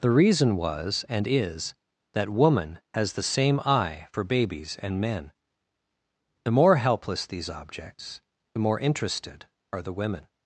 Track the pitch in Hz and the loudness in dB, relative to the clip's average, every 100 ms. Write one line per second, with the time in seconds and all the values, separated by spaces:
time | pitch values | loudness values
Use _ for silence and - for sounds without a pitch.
0 | 123 120 202 170 127 95 82 76 87 - | 6 6 6 6 4 2 0 -2 -4 -6
1 | - 113 107 135 92 80 - _ _ _ | -4 -4 0 0 0 -6 -12 _ _ _
2 | _ 107 101 104 156 123 78 85 _ - | _ -4 -2 4 4 4 -2 -12 _ -2
3 | 104 - - - 139 139 139 135 87 71 | -2 -2 -2 0 2 2 2 0 0 -6
4 | - - 95 127 110 78 80 - 98 95 | -8 -8 -2 0 0 -4 -10 -10 -4 -2
5 | 113 101 71 _ _ _ _ _ _ _ | -2 -4 -10 _ _ _ _ _ _ _
6 | _ _ _ _ 117 120 175 160 123 110 | _ _ _ _ 0 4 6 6 2 0
7 | - 90 - 92 80 76 76 - 73 - | -2 -6 -6 -8 -8 -12 -12 -14 -14 -18
8 | - - _ _ _ 113 107 110 139 151 | -18 -18 _ _ _ -2 0 0 0 -2
9 | 98 - - 76 - _ _ 95 87 92 | -4 -6 -10 -18 -20 _ _ -8 -6 -4
10 | 107 87 - _ | -4 -4 -10 _